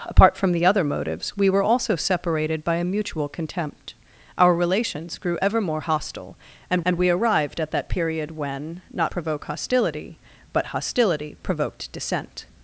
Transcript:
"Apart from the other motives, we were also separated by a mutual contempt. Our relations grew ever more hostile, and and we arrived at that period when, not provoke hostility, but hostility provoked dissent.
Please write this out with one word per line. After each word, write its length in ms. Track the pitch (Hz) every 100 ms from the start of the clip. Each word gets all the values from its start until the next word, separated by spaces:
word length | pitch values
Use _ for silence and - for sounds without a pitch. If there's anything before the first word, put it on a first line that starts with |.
"Apart 300 | - - 190 -
from 140 | 185
the 140 | 170
other 180 | 170 202
motives, 540 | 151 147 151 165 - -
we 120 | 196
were 120 | 190
also 340 | 196 247 -
separated 680 | 175 - 180 175 160 156 160
by 120 | 170
a 80 | 170
mutual 460 | 175 202 202 160 147
contempt. 640 | - 156 - 151 - - - - - - -
Our 180 | 180
relations 640 | 170 175 196 233 175 165 -
grew 200 | 180 175
ever 200 | 202 220
more 200 | 185 156
hostile, 560 | 156 151 - 101 92 - - - -
and 120 | 180 175
and 120 | 175
we 120 | 180
arrived 500 | 180 226 185 147 -
at 120 | 156
that 180 | 151 -
period 440 | 185 165 160 151
when, 500 | 156 143 139 151 175 -
not 200 | - 160
provoke 360 | 180 160 151
hostility, 760 | - 151 - 254 196 151 151 - - - -
but 140 | 151 -
hostility 680 | 135 - - 220 151 151 -
provoked 500 | - 156 131 - -
dissent. 540 | 147 - 165 - - - -